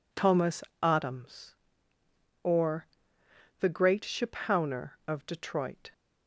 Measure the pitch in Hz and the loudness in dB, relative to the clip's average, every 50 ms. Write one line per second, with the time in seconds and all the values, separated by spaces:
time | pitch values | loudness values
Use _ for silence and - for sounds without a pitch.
0 | _ _ _ - - 196 185 180 170 170 160 - - _ _ _ - 165 160 156 | _ _ _ 2 2 4 4 4 2 0 -4 -6 -14 _ _ _ 0 2 2 2
1 | 147 131 127 127 120 - - - - - _ _ _ _ _ _ _ _ _ _ | 0 -4 -8 -10 -14 -18 -20 -20 -20 -20 _ _ _ _ _ _ _ _ _ _
2 | _ _ _ _ _ _ _ _ _ 175 170 165 165 160 156 160 - _ _ _ | _ _ _ _ _ _ _ _ _ 0 2 2 2 0 -2 -4 -8 _ _ _
3 | _ _ _ _ _ _ _ - - _ _ _ - 185 165 - 185 185 190 208 | _ _ _ _ _ _ _ -20 -20 _ _ _ 0 0 2 4 4 4 4 4
4 | - - - - 247 - - - - - 208 180 160 147 131 127 147 143 - _ | -2 -8 -4 -4 -4 -4 -4 -10 -2 0 2 2 2 0 -4 -6 -8 -10 -16 _
5 | _ - 156 143 _ - 170 160 - - - 156 135 - - _ _ - _ _ | _ -6 -6 -6 _ -10 -10 -10 -10 -6 -4 -4 -4 -4 -10 _ _ -20 _ _
6 | _ _ _ _ _ | _ _ _ _ _